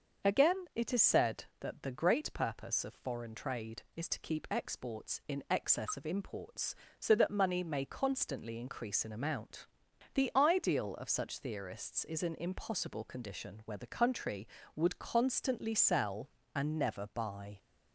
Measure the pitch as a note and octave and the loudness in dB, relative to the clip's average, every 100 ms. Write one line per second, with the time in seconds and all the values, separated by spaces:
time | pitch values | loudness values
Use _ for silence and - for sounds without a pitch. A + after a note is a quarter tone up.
0 | _ _ G3+ G#3+ D4+ F#4 F4 - A#3 A#3+ | _ _ 4 8 6 6 -2 -4 0 4
1 | - D3+ A#2 A#2 - _ C3 - C#3 B2+ | 6 6 4 0 -12 _ -8 -6 -6 2
2 | E3 C4+ - - A#2+ - G#2 G2+ A2 - | 4 4 0 -2 -2 -2 -4 -4 -4 -8
3 | C3 A#2+ A#2 A2+ C#3 B2 A2 A2 - - | -6 -4 -6 -6 -4 -4 -4 -8 -12 -10
4 | E3 - - D#3 - A#3 - - B2+ A2 | -6 -6 -2 -4 0 -4 -4 -8 -6 -6
5 | - - - C#3 - F#3 - - - - | -6 -8 -4 -6 0 -2 2 0 0 -4
6 | D#3 G3 - G2+ F2 - - - - _ | -2 -2 -4 -8 -8 -8 -8 -8 -18 _
7 | - G#3+ A3 G3+ F#3 F3+ E3+ D3 C3+ - | 4 6 6 4 2 2 0 -2 -2 0
8 | C4+ C4+ - B2+ A2+ A#2 B2 - A2 - | 0 0 -2 -4 -4 -6 -6 -6 -4 -2
9 | A2 G#2+ D3 C3 A2 - - _ _ _ | -4 -2 -2 -2 -6 -14 -18 _ _ _
10 | - - C4+ C4 D4 F#4 - C#3 G#2 - | -4 0 2 4 4 4 4 2 0 -4
11 | A2+ - - - C3 G#2 F#2+ F#2+ - - | -4 -2 -2 -6 -4 -4 -6 -8 -6 -8
12 | - D#3 E3+ E3 F3 F#3 - G3 - A2 | -4 -2 -2 -2 -2 -2 -4 -4 -2 -4
13 | A2 C3+ A2 - G2+ G#2+ - G#2 A#2+ - | -6 -6 -6 -8 -10 -10 -8 -8 -8 2
14 | B3 B3 - G2+ G#2+ - - - E3+ - | 2 2 -4 -6 -8 -16 -14 0 0 0
15 | - A#3 B3+ - - B3 A3+ A3 - D#3+ | 0 2 2 0 -2 -2 -2 2 4 4
16 | G#2+ G2+ C3+ _ _ C#3+ D3 D#3 B2+ G2+ | 2 -4 -8 _ _ -2 0 2 0 0
17 | G2+ - A2 G2+ G2+ G2 _ _ _ | -6 -2 -4 -4 -10 -12 _ _ _